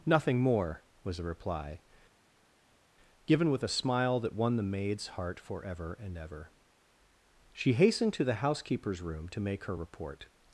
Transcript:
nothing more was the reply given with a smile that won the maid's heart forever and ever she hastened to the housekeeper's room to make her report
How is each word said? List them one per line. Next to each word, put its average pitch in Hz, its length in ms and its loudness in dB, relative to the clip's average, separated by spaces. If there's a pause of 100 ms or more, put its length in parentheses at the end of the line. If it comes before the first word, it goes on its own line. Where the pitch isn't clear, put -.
nothing 151 360 4
more 104 420 2 (200)
was 90 140 -4
the 90 60 -6
reply 82 580 -6 (1400)
given 156 240 6
with 135 140 2
a - 140 -2
smile 127 420 2
that 110 160 -2
won 117 220 2
the 110 60 0
maid's 101 520 -2
heart 87 240 -4
forever 87 540 -8
and 92 240 -10
ever 78 340 -12 (1000)
she - 200 2
hastened 214 420 4
to 151 100 2
the 123 160 0
housekeeper's 120 600 -2
room 80 280 -6
to - 100 -8
make 98 260 -2
her 95 100 -4
report 80 560 -10 (240)